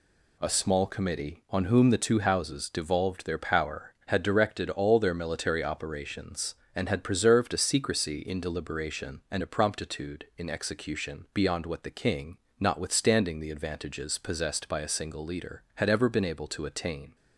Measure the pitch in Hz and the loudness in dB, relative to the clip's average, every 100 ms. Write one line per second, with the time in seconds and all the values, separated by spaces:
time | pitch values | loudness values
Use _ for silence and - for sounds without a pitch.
0 | _ _ _ _ 85 - - 95 98 - | _ _ _ _ -2 0 2 2 2 -2
1 | 92 76 73 78 _ 95 90 120 127 107 | -2 -2 -6 -10 _ 0 4 8 8 6
2 | - 113 98 92 76 71 - 90 80 90 | 2 2 4 2 -2 -8 -6 -6 0 2
3 | 95 92 - 80 - 87 73 - - _ | 2 -2 -6 -6 2 2 2 -6 -14 _
4 | - 101 92 101 107 - 85 - 101 113 | 0 0 4 4 2 0 -4 0 4 4
5 | 101 85 85 82 - 82 73 78 78 73 | 4 0 -4 -2 0 0 -2 -4 -6 -8
6 | 71 - - - - - _ 95 92 95 | -8 -12 -10 -8 -8 -8 _ -6 -2 -2
7 | - 92 113 117 123 - - 139 139 - | -2 4 8 6 4 0 2 2 0 -2
8 | - 73 - 95 87 85 80 80 78 - | -2 -4 -4 -4 -2 -4 -4 -6 -4 -6
9 | 67 69 _ 95 82 - 107 101 90 - | -8 -12 _ -4 -4 2 2 2 -8 -8
10 | 71 73 - - 85 73 - 78 - 73 | -8 -10 -14 -10 -6 -6 -6 -8 -8 -6
11 | - 71 - - 92 85 82 82 - - | -6 -10 -6 0 2 0 -4 -6 -8 -2
12 | 120 76 73 - _ _ 98 80 90 - | -2 -2 -8 -16 _ _ 0 0 0 2
13 | 110 110 90 78 78 78 80 73 73 71 | 6 4 4 -2 -6 -6 -6 -6 -8 -8
14 | 73 - - 82 78 - - 80 78 - | -6 -6 -4 -2 -2 -2 -4 -4 -2 -4
15 | 80 78 78 87 - - _ - 104 110 | -4 -6 -6 -6 -8 -14 _ 0 2 4
16 | 123 117 92 78 76 - 73 - 90 73 | 4 2 0 -2 -8 -6 -6 -4 -6 -6
17 | 71 _ _ | -12 _ _